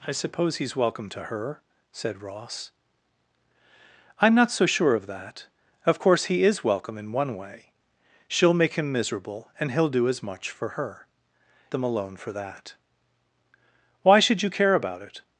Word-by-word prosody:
"I - - -3
suppose 160 +3 -2
he's 135 -6 -5
welcome 115 -4 -2
to - - -11
her?" - - -8 0.3
said 105 -4 -7
Ross. 100 +1 -11 1.5
"I'm 215 +2 +7
not 240 0 +6
so 195 - +3
sure 170 - +3
of 105 -3 -4
that. 95 -1 -13 0.4
Of 165 - +3
course 180 -3 +4
he 185 -1 0
is 200 0 +3
welcome 105 +3 -2
in 105 +1 -11
one 130 -2 -2
way. 100 +1 -16 0.6
She'll 170 -1 +4
make 165 -2 +2
him 150 -4 -3
miserable 105 -3 -5
and 150 -4 -2
he'll 160 +1 +2
do 125 -2 +1
as 125 -2 -3
much 95 -2 -8
for - - -7
her. - - -9 0.6
Them 140 - -4
alone 100 -6 -4
for - - -10
that." 100 -2 -11 1.3
"Why 195 +3 +9
should 210 -2 +4
you 205 - 0
care 195 +1 +3
about 90 - -2
it?" - - -16
130 Hz, 170 wpm, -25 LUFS, 105-175 Hz, 1.5 s, Why